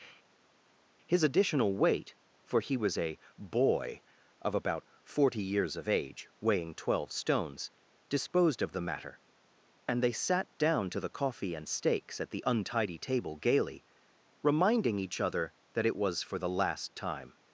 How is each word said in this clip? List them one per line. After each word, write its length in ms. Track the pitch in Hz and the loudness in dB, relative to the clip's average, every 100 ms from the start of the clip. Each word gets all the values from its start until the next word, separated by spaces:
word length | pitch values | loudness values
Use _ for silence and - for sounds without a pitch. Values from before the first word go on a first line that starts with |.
| - - _ _ _ _ _ _ _ _ - | -20 -20 _ _ _ _ _ _ _ _ 0
His 160 | 175 | 2
additional 520 | 151 151 202 147 107 | 4 4 2 4 2
weight, 400 | 98 170 85 - - _ _ | 4 2 2 -4 -20 _ _
for 180 | _ 117 | _ -2
he 160 | - 131 | 0 0
was 200 | 104 92 | 0 0
a 220 | 85 78 - - | -2 -4 -16 -16
"boy" 640 | 101 117 131 80 62 60 _ _ _ _ | -4 2 4 2 -2 -10 _ _ _ _
of 140 | 104 | -2
about 300 | 95 90 82 _ _ | -2 -2 -4 _ _
forty 400 | - - 139 113 | -8 2 2 2
years 320 | 95 101 87 | 0 0 0
of 140 | 85 80 | -2 0
age, 400 | 98 69 - - _ | 0 0 -12 -18 _
weighing 340 | 107 101 82 | 0 0 -2
twelve 380 | 80 - 98 73 | -6 -2 -2 -2
stones, 600 | - - 131 80 69 - _ _ _ _ | -6 -2 -2 -2 -8 -12 _ _ _ _
disposed 540 | 143 - 180 175 131 | -4 0 2 2 2
of 100 | 95 | -4
the 160 | 92 87 | -2 -4
matter; 320 | 71 71 - _ _ _ _ _ _ - | -6 -10 -16 _ _ _ _ _ _ -2
and 120 | 123 | 0
they 120 | 123 | 0
sat 440 | 117 - 180 - _ | 0 -2 -2 -2 _
down 320 | 151 147 95 | 2 2 0
to 100 | 101 | -2
the 80 | 85 | -4
coffee 440 | - 139 - 98 | -2 -2 -2 -4
and 140 | 78 80 | -4 -6
steaks 540 | - 165 104 - - | -2 0 0 -2 -8
at 80 | 82 | -6
the 160 | 98 - | -4 0
untidy 500 | 117 98 120 107 82 | 0 0 -2 -2 -6
table 380 | - 127 85 | -2 -2 -2
gaily, 480 | 76 117 139 80 71 _ _ _ _ _ _ | -2 2 2 0 -6 _ _ _ _ _ _
reminding 560 | 147 151 190 240 139 101 | 2 4 4 4 2 0
each 220 | 95 - | -2 -2
other 340 | 98 87 80 _ _ | 0 0 -4 _ _
that 120 | - | 0
it 120 | 110 98 | 0 2
was 260 | 101 85 | -2 -2
for 160 | - 95 | -6 -4
the 100 | 90 | -2
last 460 | 92 92 78 - | 0 0 -2 -8
time. 440 | - 95 73 64 _ _ | -8 -6 -6 -10 _ _